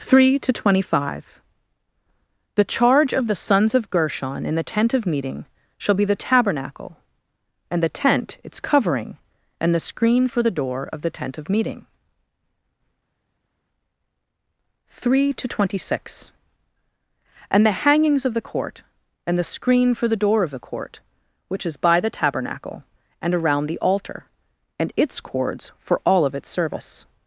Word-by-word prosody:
Three 265 +1 +6
to 260 - 0
twenty 195 - +1
five 140 - -9 1.2
The 205 -1 +4
charge 260 +7 +4
of 255 -3 +1
the 210 -5 -1
sons 205 +2 +3
of 255 -4 +1
Gershon 150 -6 -2
in 155 - -2
the 165 - 0
Tent 225 +5 0
of 255 -4 +1
Meeting 140 -6 -3 0.3
shall 205 - +1
be 205 - +2
the 205 0 +1
tabernacle, 200 - 0 0.7
and 175 0 -1
the 165 - -1
tent, 280 - +1
its - - -10
covering, 175 - 0 0.4
and 170 +1 +2
the 170 - +2
screen 240 +8 +2
for 240 -1 -1
the 230 - +2
door 135 - -4
of 155 -2 -9
the 170 - -2
Tent 130 +3 -8
of 150 - -10
Meeting, 215 +3 -2 3.0
three 270 +3 +1
to 250 - -4
twenty 200 -4 -2
six - - -12 1.2
and 210 +2 +5
the 210 -3 +2
hangings 290 -1 +4
of 250 -3 -1
the 230 - 0
court, - - -7 0.4
and 175 - 0
the 175 - +1
screen 250 +4 +2
for 235 - 0
the 225 -2 0
door 210 -1 +3
of 155 - -4
the 130 - -8
court, - - -10 0.5
which 195 0 -5
is 160 -3 -4
by 170 +3 +4
the 220 +4 -2
tabernacle, - - -3 0.4
and 170 +1 -1
around 150 -4 +1
the 160 +2 -5
altar, 195 +1 -2 0.5
and - - -3
its - - 0
cords - - -5
for - - -1
all 185 -4 +5
of 140 0 -1
its 140 - -8
service. 170 -3 -5
200 Hz, 160 wpm, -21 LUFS, 165-245 Hz, 3.0 s, Three